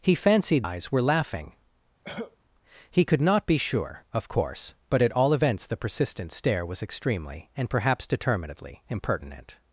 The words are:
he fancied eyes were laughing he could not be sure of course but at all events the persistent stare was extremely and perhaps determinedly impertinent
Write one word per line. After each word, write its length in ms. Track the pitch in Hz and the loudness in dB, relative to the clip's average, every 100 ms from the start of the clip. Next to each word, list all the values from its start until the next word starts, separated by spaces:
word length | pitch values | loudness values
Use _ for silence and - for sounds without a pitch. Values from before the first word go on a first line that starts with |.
he 140 | - | 2
fancied 480 | 175 202 214 - 147 | 4 4 4 4 2
eyes 300 | 92 87 - | 0 -6 -2
were 120 | 135 | 0
laughing 500 | 127 160 - 82 71 _ _ _ _ _ - - 226 _ _ _ _ - - | 2 0 -2 -8 -12 _ _ _ _ _ -14 -12 -12 _ _ _ _ -20 -2
he 140 | - | 0
could 180 | 170 143 | 4 4
not 240 | 160 202 - | 4 2 2
be 120 | 156 | 0
sure 460 | - 113 71 - _ | 2 -2 -4 -12 _
of 160 | - - | -6 -2
course 460 | - 71 67 - _ _ | -2 -2 -6 -10 _ _
but 120 | 131 | 2
at 100 | 117 | 4
all 220 | - 135 | 4 4
events 320 | 147 143 98 - | 4 2 0 -4
the 100 | 113 | -4
persistent 560 | 110 - - - 90 | -4 -2 -2 -2 -6
stare 340 | - 135 95 85 | -2 0 0 -2
was 160 | 90 | -6
extremely 680 | - - 139 98 73 73 - - | -6 -4 -2 -2 -4 -12 -12 -8
and 140 | 127 | -2
perhaps 360 | 127 117 127 - | 0 0 -2 -2
determinedly 760 | 135 - 101 78 71 - - _ | -2 0 -2 -4 -10 -14 -16 _
impertinent 720 | 104 - 87 71 71 69 - _ | -6 -4 -4 -6 -16 -20 -20 _